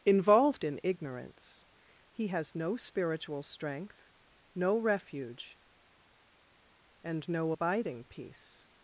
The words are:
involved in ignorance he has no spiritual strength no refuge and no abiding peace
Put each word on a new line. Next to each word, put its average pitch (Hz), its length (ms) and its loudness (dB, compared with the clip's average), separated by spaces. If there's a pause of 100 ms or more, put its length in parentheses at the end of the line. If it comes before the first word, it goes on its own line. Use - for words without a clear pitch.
involved 208 580 6
in 147 200 -4
ignorance 135 800 -6 (460)
he 220 160 -4
has 170 280 -2
no 165 200 -2
spiritual 160 680 -4
strength 151 640 -8 (460)
no 185 240 2
refuge 147 800 -4 (1500)
and 160 240 -4
no 165 240 0
abiding 165 560 -2
peace - 600 -16 (200)